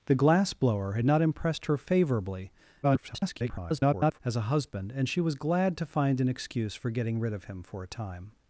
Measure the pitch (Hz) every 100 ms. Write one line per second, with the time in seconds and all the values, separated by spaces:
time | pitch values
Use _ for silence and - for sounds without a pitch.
0 | - 131 143 175 196 - 127 104 98 110
1 | 123 156 160 151 165 151 - 147 - 185
2 | 160 117 95 95 92 _ _ _ 139 135
3 | - - 190 - 120 - 87 151 139 147
4 | 151 - 127 117 110 147 - 101 95 135
5 | 131 185 165 139 147 175 190 165 160 151
6 | 139 131 127 127 - 120 107 - 123 117
7 | 113 113 113 104 - 95 90 101 92 -
8 | 98 90 95 _